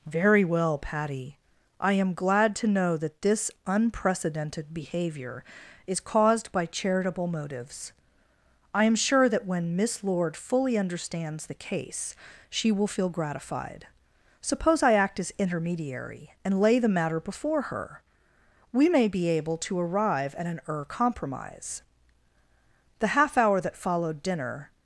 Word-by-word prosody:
"Very 200 +7 +5
well, 165 -3 +1
Patty, 140 -2 -7 0.4
I 190 +2 +3
am 190 -2 +1
glad 200 +4 +3
to 235 - -1
know 185 -5 +2
that 155 -1 -7
this 215 +2 +2 0.2
unprecedented 180 -7 -1
behavior 150 -5 -6 0.4
is 185 -1 -1
caused 220 0 +3
by 180 -3 0
charitable 185 +1 -1
motives. 145 -6 -8 0.8
I 210 +2 +5
am 225 +1 +5
sure 260 +4 +5
that 210 - -1
when 175 -2 -2
Miss 225 +3 -1
Lord 175 -4 -1
fully 255 -2 +1
understands 170 -4 -5
the - - -9
case - - -6 0.3
she 225 - +2
will 210 0 +1
feel 190 -2 -1
gratified. 155 -5 -7 0.5
Suppose 320 +2 +2
I 260 -6 +7
act 195 -1 +3
as 180 - -4
intermediary 165 -6 -4
and 195 0 +1
lay 220 +4 +6
the 240 - +2
matter 165 -5 +1
before 295 - -3
her? - - -8 0.7
We 285 +7 +6
may 280 -10 +5
be 190 -4 -1
able 160 0 0
to 180 +3 -3
arrive 175 -6 0
at 175 - -5
an 170 -2 -6
er 150 -2 -5
compromise." 235 - -4 1.2
The 220 - +2
half 290 +3 +4
hour 210 -5 +6
that 180 - -6
followed 170 -5 -2
dinner 150 -5 -5
180 Hz, 140 wpm, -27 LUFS, 160-210 Hz, 1.2 s, I